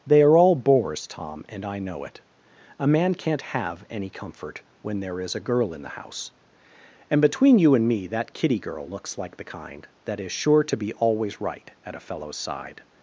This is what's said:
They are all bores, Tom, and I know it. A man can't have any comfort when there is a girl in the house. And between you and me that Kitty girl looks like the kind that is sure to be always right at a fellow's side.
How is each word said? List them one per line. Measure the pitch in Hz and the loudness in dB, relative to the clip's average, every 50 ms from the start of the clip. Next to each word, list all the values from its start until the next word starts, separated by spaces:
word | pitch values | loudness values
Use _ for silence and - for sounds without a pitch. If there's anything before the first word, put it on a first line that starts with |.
| _ | _
They | 135 147 147 | 6 6 6
are | 147 147 156 | 8 8 8
all | 165 175 185 175 | 8 8 6 4
bores, | 135 110 135 139 131 101 78 78 - - | 4 4 4 4 4 4 0 -6 -8 -10
Tom, | - - - 82 76 76 76 - | -14 -12 -12 -10 -10 -10 -12 -14
and | - 110 98 98 | -12 -10 -8 -8
I | 101 101 101 | -6 -6 -6
know | 95 92 87 73 69 | -6 -6 -6 -8 -10
it. | 67 _ - _ _ _ _ _ _ _ _ - _ - - | -10 _ -18 _ _ _ _ _ _ _ _ -20 _ -8 -2
A | 143 | 0
man | 139 151 156 175 185 180 | 2 2 2 2 0 -2
can't | - - 156 160 139 | -2 -2 -2 -2 -2
have | - - - 127 101 87 85 87 98 _ | -4 -6 -6 -4 -4 -4 -8 -10 -12 _
any | - 107 98 95 | -8 -8 -8 -8
comfort | - - 107 87 - - - 76 - - _ _ _ _ | -10 -12 -12 -12 -12 -12 -14 -14 -14 -16 _ _ _ _
when | - 107 107 98 | -8 -6 -6 -4
there | 95 92 90 92 | -4 -6 -6 -6
is | 92 90 - | -6 -6 -8
a | 107 | -8
girl | 95 120 123 123 117 90 82 | -4 0 0 0 0 0 -4
in | 73 71 | -10 -12
the | 65 | -14
house. | - - - - - - - - _ _ _ _ _ _ _ _ _ - - - _ _ _ _ | -14 -14 -14 -14 -14 -14 -14 -14 _ _ _ _ _ _ _ _ _ -20 -20 -20 _ _ _ _
And | 147 147 | 2 4
between | 147 147 - - 262 277 254 208 | 4 4 4 4 4 6 6 8
you | 170 151 139 | 8 6 6
and | 117 113 | 6 4
me | 117 120 104 92 | 2 0 0 -2
that | 90 104 110 117 - _ | -4 -4 -6 -6 -6 _
Kitty | - - 151 123 | -2 0 0 0
girl | 98 - 87 76 78 71 | 0 -2 -8 -8 -8 -8
looks | 73 95 98 - - - | -8 -10 -10 -10 -10 -10
like | - 95 87 - | -8 -10 -10 -10
the | - 98 | -14 -14
kind | - - 85 76 73 71 73 - _ _ _ _ | -14 -12 -14 -12 -14 -16 -16 -18 _ _ _ _
that | 110 104 101 | -8 -6 -6
is | 95 90 | -6 -8
sure | - - - 151 151 151 151 | -8 -2 2 4 4 4 4
to | - 135 | 2 -4
be | 107 104 104 - | -4 -4 -8 -4
always | - 117 113 110 107 110 104 98 - | 0 0 0 2 0 -2 -6 -6 -6
right | 104 90 76 - _ - - _ _ | -6 -6 -6 -6 _ -20 -20 _ _
at | - - | -14 -14
a | - | -14
fellow's | - - 92 78 76 76 73 | -10 -10 -10 -8 -8 -10 -10
side. | - - - 71 67 67 69 71 - - _ _ _ | -10 -8 -8 -8 -8 -10 -14 -16 -18 -20 _ _ _